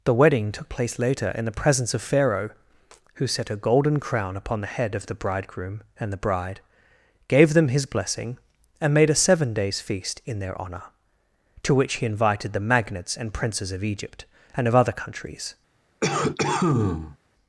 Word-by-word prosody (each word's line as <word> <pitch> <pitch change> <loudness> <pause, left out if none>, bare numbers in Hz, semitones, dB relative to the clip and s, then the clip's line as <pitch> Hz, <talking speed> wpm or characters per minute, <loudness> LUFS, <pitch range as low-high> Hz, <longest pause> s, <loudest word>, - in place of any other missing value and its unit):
The 130 - +4
wedding 135 -6 +5
took 155 +9 -11
place 120 -4 -4
later 125 +2 0
in 115 - -4
the 115 - -3
presence 130 -1 +2
of 120 - -2
Pharaoh, 110 -6 +1 0.7
who - - -2
set - - -2
a - - -3
golden 145 +8 +3
crown 105 -9 -3
upon 105 +2 -5
the 100 - -7
head - - -2
of - - -6
the - - -7
bridegroom 95 +1 -6 0.2
and 115 -3 -5
the 100 - -6
bride, 95 -1 -3 0.7
gave 155 +4 +7
them 165 -1 +6
his 140 +2 +1
blessing, 120 -1 -4 0.4
and 150 -2 +2
made 155 +1 +7
a - - +1
seven 150 -8 +5
days' 100 -2 -2
feast 100 -5 -6
in 110 - -7
their 95 -1 -8
honor, 90 -2 -10 0.8
to 145 - +3
which 135 0 +2
he 120 - -2
invited 105 -2 0
the - - -3
magnates 105 -5 0
and 115 -4 -7
princes 100 0 -3
of 95 +1 -8
Egypt 105 -2 -7 0.3
and 125 -4 +1
of 120 - +1
other 120 -2 +6
countries. - - -10
115 Hz, 175 wpm, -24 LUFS, 100-135 Hz, 0.8 s, gave